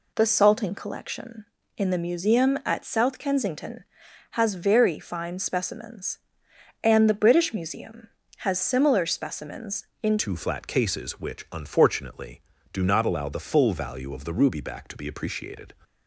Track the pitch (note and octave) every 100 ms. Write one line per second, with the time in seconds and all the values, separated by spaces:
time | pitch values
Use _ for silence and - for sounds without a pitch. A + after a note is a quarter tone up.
0 | _ - A3 - G#3 G#3+ F#3 - - -
1 | - - - - - _ _ - F#3+ F3+
2 | E3+ F3 F#3+ A#3+ C4 C#4 - F3+ - A3+
3 | B3+ - C#4+ C#4 G3+ D3+ - - _ _
4 | - - _ - A3+ F#3+ F#3+ A3 A3 E3
5 | - E3+ E3+ F#3 - F3+ F3+ - - F#3+
6 | - - _ _ _ - - _ A3+ A3
7 | A3 G#3+ G#3+ D4+ E4 G3+ E3 - - -
8 | - _ _ _ G3+ F3+ - B3+ D4 A3+
9 | E3 - D3+ - D3+ - G3+ - _ _
10 | G#3+ G#3+ - F2 F2+ C#2+ - C#3 G#2+ -
11 | B1+ - D#2 B1+ - E2 D2+ - D3 -
12 | B1+ - B1 C2+ _ _ _ F#2+ F#2 G2+
13 | A2+ E2 D2 E2 - D#3 B2 D#2+ B1+ C2
14 | C2 C2 C#2+ E2+ C#3 D#2 C2 A#1 - -
15 | D2 - E2+ - G1+ - - - _ _